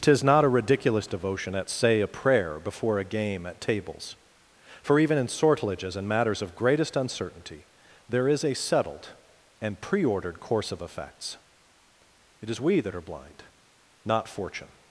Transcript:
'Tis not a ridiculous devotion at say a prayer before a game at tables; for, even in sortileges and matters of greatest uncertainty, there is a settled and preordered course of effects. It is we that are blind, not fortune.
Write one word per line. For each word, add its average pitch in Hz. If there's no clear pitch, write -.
'Tis 143
not 147
a 143
ridiculous 120
devotion 95
at 95
say 113
a 98
prayer 92
before 104
a 98
game 98
at 87
tables; -
for, 143
even 156
in 127
sortileges 104
and 98
matters 107
of 90
greatest 147
uncertainty, 87
there 127
is 143
a 139
settled 104
and 107
preordered 101
course -
of 87
effects. -
It 110
is 113
we 160
that 101
are 87
blind, 76
not 110
fortune. -